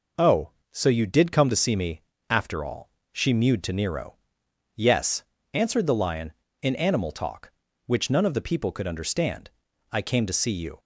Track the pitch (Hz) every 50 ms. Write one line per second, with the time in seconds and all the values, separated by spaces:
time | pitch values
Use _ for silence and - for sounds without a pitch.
0 | _ _ _ - 170 165 110 80 73 - _ _ _ _ _ - - 143 123 117
1 | 113 92 - 147 175 170 - 156 143 131 113 - - 127 110 98 90 85 80 -
2 | _ _ _ _ _ _ 117 110 - - 90 78 73 69 - - - _ _ _
3 | _ _ _ - - 139 123 110 117 131 127 95 - - 90 98 104 95 78 69
4 | 60 - _ _ _ _ _ _ _ _ _ _ _ _ _ - 107 120 113 76
5 | - - - - _ _ _ _ _ _ - 151 226 226 - 247 190 147 123 107
6 | 98 87 80 80 80 80 _ _ _ _ _ _ - 135 131 - 165 190 185 123
7 | 90 78 - - - 65 52 - - - _ _ _ _ _ _ _ - 123 113
8 | - - 127 160 202 190 143 117 - - 175 160 - 95 - - 98 90 85 80
9 | 82 - - - 170 120 - 110 - - _ _ _ _ _ _ _ _ - 110
10 | 98 - - 123 113 92 90 - - 120 104 87 82 76 69 _ _